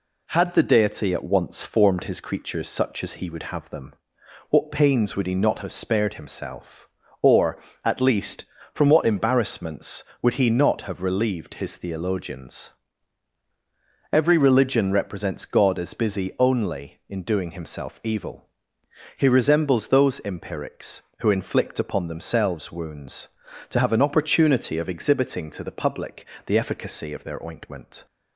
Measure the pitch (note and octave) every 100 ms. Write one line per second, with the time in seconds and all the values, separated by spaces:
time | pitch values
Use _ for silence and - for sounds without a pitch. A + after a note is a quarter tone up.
0 | _ _ _ D#3+ F3 C3+ A#2 A#2+ G#2+ -
1 | G2 F2 E2+ F#2+ E2+ - - A2+ G2+ F2+
2 | - F2+ - G2 - E2+ D2+ - - -
3 | F#2 - F2 E2 - E2+ - D2 C2+ _
4 | _ _ - - _ D3+ - - D3 C3
5 | G#2 - F2+ F#2 G#2+ - F#2+ - - A2
6 | G#2 - D2+ - C2 C2 - - - _
7 | _ _ C#3 A2+ E2+ E2 - _ A#2 -
8 | B2+ G#2+ - - - _ - - C#3+ D3+
9 | A#2 G2+ A2 B2+ G#2+ - E2+ D#2 - -
10 | - - A#2+ - B2 A#2 C#3 - - E2+
11 | F#2 F#2+ A2+ F2 - - F#2+ - F2 D#2+
12 | F2+ F#2+ - C2 B1+ - - _ _ _
13 | _ _ _ _ _ _ _ _ _ _
14 | _ D#3 D3+ E3+ C3+ C3 C3+ A#2+ G2 G2
15 | - G2 G2+ F#2 - A2+ G2 F2+ F2 -
16 | A2+ G2 F#2 - B2+ B2+ G2 C#2+ C#2+ _
17 | _ G2 F2+ G#2+ F2 E2+ D#2+ - C2+ -
18 | A2+ G#2+ E2 - _ _ _ _ _ -
19 | - - C3+ B2+ A#2+ D3+ D3 A#2+ - C3+
20 | C#3+ B2+ G#2 F2+ - D#2+ C#2 _ - -
21 | _ _ A2 G2 - C3+ - - - G2+
22 | E2+ E2 - A#2 G#2 E2 - E2+ D#2+ D2+
23 | C#2 - - _ - - - - B2 A2
24 | C#3+ D#3+ - - D#3 B2+ - D#2+ E2 F2
25 | - C3+ - F#2 D#2 - F2 - C#3+ -
26 | E2 - - - - G#2+ - A2 F#2+ -
27 | D#2+ C#2+ - D2 E2 D#2 - C#2 - -
28 | - _ _